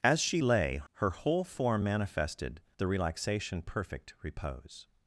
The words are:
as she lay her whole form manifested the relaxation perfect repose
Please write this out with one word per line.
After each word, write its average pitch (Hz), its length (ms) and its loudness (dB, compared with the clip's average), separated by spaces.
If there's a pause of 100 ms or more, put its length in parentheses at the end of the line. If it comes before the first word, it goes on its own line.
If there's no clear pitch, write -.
as 156 160 6
she - 220 2
lay 95 420 4 (120)
her 104 160 2
whole 160 340 0
form 117 420 0
manifested 90 800 -2 (160)
the 95 80 0
relaxation 92 760 -2
perfect - 580 -8
repose - 680 -8 (180)